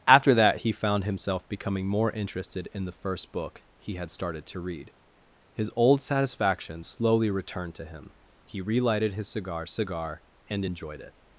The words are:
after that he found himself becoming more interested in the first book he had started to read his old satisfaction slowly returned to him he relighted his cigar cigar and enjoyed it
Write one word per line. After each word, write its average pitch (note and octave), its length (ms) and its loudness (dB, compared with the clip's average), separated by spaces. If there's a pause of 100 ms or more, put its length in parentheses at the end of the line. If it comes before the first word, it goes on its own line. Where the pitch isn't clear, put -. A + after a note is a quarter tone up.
after C3+ 260 10
that A2 280 6
he A2+ 100 2
found G#2 320 0
himself F#2+ 440 -2
becoming G2 400 -2
more G#2 240 2
interested F#2 640 -6
in G2 120 -4
the F2+ 60 -6
first - 400 -6
book D#2+ 320 -8 (140)
he - 180 -10
had F2+ 160 -8
started E2 360 -6
to - 120 -8
read F2 320 -8 (640)
his A2 220 -4
old B2+ 260 6
satisfaction G2 840 -2
slowly A2+ 460 2
returned F#2 460 -4
to D#2+ 100 -10
him D#2+ 280 -16 (320)
he G2 160 -8
relighted A2 520 2
his G2+ 160 -4
cigar F2 380 -6
cigar E2 540 -4 (280)
and G2+ 160 -2
enjoyed E2 380 -6
it - 140 -16 (240)